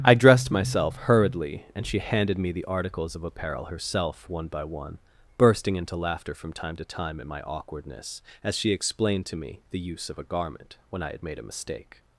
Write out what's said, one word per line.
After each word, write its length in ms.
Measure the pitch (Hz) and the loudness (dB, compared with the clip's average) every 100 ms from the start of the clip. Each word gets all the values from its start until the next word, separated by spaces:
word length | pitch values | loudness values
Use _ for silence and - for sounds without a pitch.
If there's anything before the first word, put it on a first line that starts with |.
I 120 | 135 | 10
dressed 340 | 120 131 127 127 | 10 10 10 6
myself 460 | 98 95 95 80 | 0 2 2 0
hurriedly, 720 | - - 117 98 85 73 - - | 0 4 6 6 0 -6 -8 -10
and 100 | - | -8
she 140 | 101 104 | -2 -2
handed 400 | - 110 101 95 | 0 0 2 0
me 140 | 90 | -2
the 100 | 85 | -4
articles 520 | 87 92 90 - 80 82 | -4 -4 -2 -4 -6 -6
of 80 | |
apparel 400 | 82 - 80 67 | -10 -8 -8 -6
herself 640 | - 85 - 101 85 - - | -8 -8 -4 -2 -2 -6 -10
one 180 | 87 80 | -8 -6
by 160 | 76 | -6
one, 360 | 76 78 71 85 _ - - - | -6 -8 -10 -14 _ -20 -18 6
bursting 380 | 120 104 104 | 6 6 0
into 220 | 95 85 87 | -2 -4 -4
laughter 360 | 85 82 - | -4 -4 -8
from 200 | 85 82 | -10 -12
time 240 | - 82 80 | -10 -10 -10
to 80 | |
time 340 | 78 - 82 78 | -10 -8 -8 -8
at 80 | 69 | -10
my 140 | 73 | -10
awkwardness, 800 | - 76 - 76 73 55 - - - - | -8 -10 -8 -12 -12 -14 -14 -14 -18 -8
as 120 | 107 | -4
she 160 | - 110 | -2 0
explained 540 | 95 - - 107 98 92 | 0 -2 0 0 0 -2
to 80 | |
me 280 | 85 69 - _ | -8 -10 -14 _
the 80 | 95 | -8
use 320 | 87 82 - | -6 -8 -10
of 80 | 76 | -12
a 40 | |
garment 540 | 71 87 82 67 - - _ | -6 -4 -4 -8 -18 -20 _
when 100 | 92 | -8
I 100 | 78 | -6
had 140 | 76 | -8
made 160 | 82 73 | -10 -10
a 60 | |
mistake. 580 | 55 - - 71 - - _ | -10 -12 -8 -10 -10 -20 _